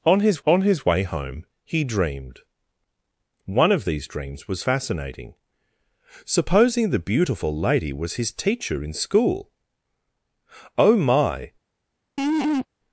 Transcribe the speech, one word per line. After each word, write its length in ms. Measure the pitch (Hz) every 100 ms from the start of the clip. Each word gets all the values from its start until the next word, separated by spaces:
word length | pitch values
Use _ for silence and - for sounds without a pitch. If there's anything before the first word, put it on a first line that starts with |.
On 180 | 160 196
his 220 | 214 175
on 200 | - 180
his 240 | 196 165
way 180 | - 87
home 420 | 98 78 67 69 - _
he 220 | _ 160
dreamed. 540 | 139 107 82 69 65 - _ _ _ _ _ _ _ _ _ _
One 260 | - 101 170
of 140 | 185
these 220 | 92 76 -
dreams 420 | 76 69 69 -
was 140 | 92
fascinating. 760 | - 131 - 85 69 - 58 - _ _ _ _ _ _ _ -
Supposing 680 | - - - 190 247 233 220
the 140 | 113
beautiful 520 | 90 117 175 104 78 76
lady 360 | 95 139 78
was 220 | 69 85
his 180 | - 117
teacher 500 | - 196 240 - 71
in 100 | 73
school! 580 | 78 - 208 233 - - _ _ _ _ _ _ _ _ _ _ - - -
Oh, 200 | 165 226
my! 540 | 135 135 117 67 64 _ _ _ _ _ _ - 277 311 294 285 - _ _